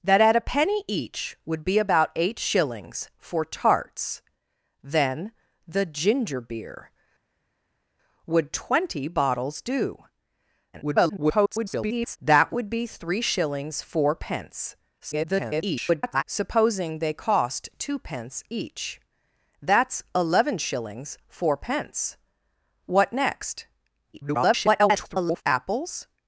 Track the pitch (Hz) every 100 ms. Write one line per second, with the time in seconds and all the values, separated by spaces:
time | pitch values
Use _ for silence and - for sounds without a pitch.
0 | 180 196 220 226 - 277 339 415 - 196
1 | 120 - - - - 160 156 202 196 170
2 | 160 - 175 - - 196 143 113 90 -
3 | - _ - 165 156 - 233 120 - -
4 | - - _ _ _ _ _ _ 139 156
5 | 135 131 208 _ _ _ - 196 185 147
6 | 170 269 208 131 117 113 85 - - _
7 | _ _ _ _ _ _ _ _ _ _
8 | _ _ - 165 143 - - 285 370 196
9 | 139 175 139 123 131 - - 269 156 -
10 | - _ _ _ _ _ _ - 147 151
11 | 170 196 151 214 202 226 214 123 208 233
12 | 233 - 131 147 160 240 208 226 233 -
13 | 165 196 226 - 151 143 147 - - 165
14 | 147 151 - 139 82 - - - _ _
15 | - 151 160 190 120 151 196 143 - 160
16 | - 139 139 - 202 233 226 196 165 156
17 | 156 151 - 196 123 - - _ - 285
18 | - 139 113 - _ 233 123 - - -
19 | _ _ _ _ _ _ 147 208 254 -
20 | - 185 170 180 262 240 - 131 110 107
21 | 143 - _ - 165 139 - 277 - -
22 | - - _ _ _ _ _ _ - 180
23 | 196 247 277 - - - - _ _ _
24 | _ - 143 147 180 233 208 214 202 196
25 | - 190 170 175 151 127 - 226 349 -
26 | - _